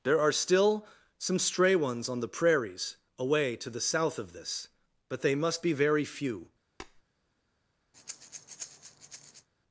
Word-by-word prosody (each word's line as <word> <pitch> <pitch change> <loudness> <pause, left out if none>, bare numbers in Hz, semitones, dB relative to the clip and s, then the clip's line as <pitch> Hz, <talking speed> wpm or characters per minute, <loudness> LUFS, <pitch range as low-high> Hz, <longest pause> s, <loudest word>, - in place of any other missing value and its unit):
There - - +3
are 150 0 +5
still 210 +6 +3 0.3
some 185 0 -1
stray 185 +1 +4
ones 125 -7 -1
on 125 -1 -5
the 115 - -4
prairies 165 - 0 0.2
away 130 -2 +1
to 130 - -9
the 120 -1 -8
south 160 +3 +1
of 90 -5 -9
this, - - -7 0.4
but - - -7
they 135 - +2
must 165 +2 -1
be 170 -1 +1
very 145 0 +2
few. 135 -4 -7
150 Hz, 130 wpm, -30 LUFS, 130-170 Hz, 0.4 s, are